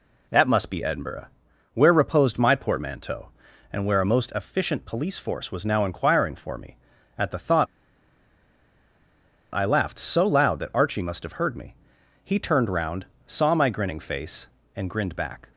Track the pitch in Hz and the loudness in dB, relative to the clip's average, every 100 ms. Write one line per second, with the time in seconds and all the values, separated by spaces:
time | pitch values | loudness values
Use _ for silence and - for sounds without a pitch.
0 | _ _ _ 127 139 110 - 90 58 76 | _ _ _ 4 4 2 0 -4 -4 -4
1 | - - - _ _ _ _ - 156 165 | -6 -10 -14 _ _ _ _ 4 6 6
2 | 135 156 135 - 120 135 - 76 71 62 | 4 4 2 4 2 2 0 -2 -4 -8
3 | - 57 - _ - - _ 101 101 98 | -8 -8 -8 _ -20 -20 _ -4 0 2
4 | 95 123 - 104 - - - 143 - 113 | 4 2 0 -6 -4 -4 -2 -4 -4 -6
5 | 170 - - 82 - 92 104 107 101 - | -4 -4 -4 -6 -6 -6 -2 0 0 0
6 | 143 160 92 67 - 60 - - _ _ | 2 2 0 -6 -10 -10 -12 -20 _ _
7 | _ - 101 87 - 165 120 _ _ _ | _ -6 -4 -4 0 2 2 _ _ _
8 | _ _ _ _ _ _ _ _ _ _ | _ _ _ _ _ _ _ _ _ _
9 | _ _ _ _ _ - 101 143 - - | _ _ _ _ _ -2 0 0 0 -4
10 | - 165 196 143 139 78 82 123 147 - | 0 2 4 4 4 0 -2 0 0 0
11 | 87 87 87 - 165 95 55 - _ _ | -4 -6 -10 -4 -4 -4 -14 -20 _ _
12 | _ _ - 202 - 147 107 87 80 87 | _ _ -4 -4 2 2 2 0 -2 -4
13 | - _ - - 151 165 135 107 98 78 | -8 _ -8 0 2 4 2 0 -4 -4
14 | - 71 78 - - _ _ - 95 110 | -6 -6 -4 -6 -8 _ _ -8 -4 -2
15 | 98 82 73 - - | -4 -4 -6 -8 -20